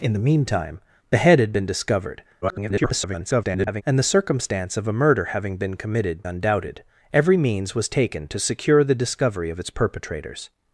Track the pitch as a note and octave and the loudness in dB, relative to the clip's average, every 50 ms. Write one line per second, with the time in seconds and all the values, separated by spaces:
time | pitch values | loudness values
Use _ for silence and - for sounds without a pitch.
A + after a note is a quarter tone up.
0 | - B2 G#2+ G2 A2 C#3 D#3 D3+ C3+ - G#2+ F2+ D#2 D#2 D2+ - _ _ _ _ | 0 0 -2 0 2 2 4 4 2 2 0 -2 -2 -6 -12 -16 _ _ _ _
1 | _ _ - - - E3+ F3 C#3 A2+ G#2 G#2 G2+ G2 F#2 F#2+ - - - A2+ F#2+ | _ _ 0 4 8 8 8 8 6 2 0 -2 0 0 -4 -4 0 0 0 0
2 | F#2 - - - - _ _ _ - F#2+ - - G2+ G#2+ F#2+ G2+ D3+ - - - | 0 -4 -12 -12 -18 _ _ _ -4 -4 -4 -4 -4 -2 0 0 0 0 -2 -4
3 | - - F#2+ E2+ - - C3+ A#2+ G2+ G2+ F#2 F#2 G2 G#2 G2+ G#2+ - D3 C3+ C3+ | -4 -4 -6 -6 -4 0 0 0 0 0 0 0 0 -2 -2 -4 -2 0 2 2
4 | C3 - - G3 G3 - D3+ B2+ - - G#2+ F#2+ F#2 F2+ - A2 G#2 A2+ G#2+ A2+ | 2 4 2 2 2 2 -4 -4 -2 -4 -4 -4 -4 -4 -6 -4 -2 -2 0 2
5 | C#3+ D#3 C3 F#2+ F2 - - G#2 G2 G2 F#2+ F#2 G2 G2 F#2+ - - G#2+ G#2+ A#2 | 4 4 4 4 2 -2 -4 -4 -4 -4 -4 -4 -4 -6 -6 -6 -6 -2 -2 0
6 | G#2 F2+ D#2+ E2+ - F2+ F2+ F2+ F#2 G#2+ G#2+ F#2+ - - - - - _ _ _ | 0 -2 -4 -4 -8 -8 -6 -2 0 0 0 0 -2 -6 -14 -14 -20 _ _ _
7 | _ _ - D3+ D3 F3 F#3+ F3+ D3 B2 G#2 F#2+ G2 F#2+ - A#2 G#2 - - D3 | _ _ 2 2 4 6 4 4 4 2 0 0 -4 -4 -4 -4 -4 -2 0 0
8 | B2 G#2 - E2 D2+ D2 - G2+ - - A#2+ - - D3+ D3+ D3 D3 C#3 C3+ A#2 | 0 0 -2 -8 -10 -8 -6 -4 -4 -4 -4 -2 2 4 6 6 6 4 2 0
9 | B2 - - - C#3 B2 G2+ F2+ E2+ E2 E2 F2 F2+ - _ - A#2+ G2+ - - | 0 -4 -2 0 -2 -2 0 -2 -6 -4 -6 -6 -8 -10 _ -2 -2 -2 -2 -8
10 | - - E2+ D2+ D2 - - - - - _ _ _ _ | -10 -8 -10 -10 -10 -12 -14 -14 -18 -18 _ _ _ _